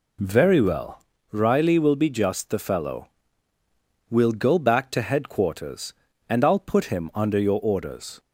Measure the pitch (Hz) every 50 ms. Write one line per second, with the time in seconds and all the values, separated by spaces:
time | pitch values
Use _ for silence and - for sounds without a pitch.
0 | _ _ _ - 101 92 98 117 156 196 190 151 107 92 80 67 58 - - -
1 | _ _ _ _ _ _ - 104 107 113 123 143 160 170 170 170 151 147 147 139
2 | 156 156 127 113 104 92 95 - - _ - 104 - - 98 87 76 71 64 60
3 | 62 _ _ _ _ _ _ _ _ _ _ _ _ _ _ _ _ _ _ _
4 | _ _ 117 117 117 117 113 101 120 123 165 185 139 117 117 127 - _ - 127
5 | 110 - 135 147 135 - - - 98 82 78 - - 71 64 - - - _ _
6 | _ _ _ _ _ - 110 120 131 151 190 196 _ - - 202 190 - 107 87
7 | 82 80 _ 107 107 104 101 101 101 101 98 - - 110 101 92 80 73 64 60
8 | - - - - _ _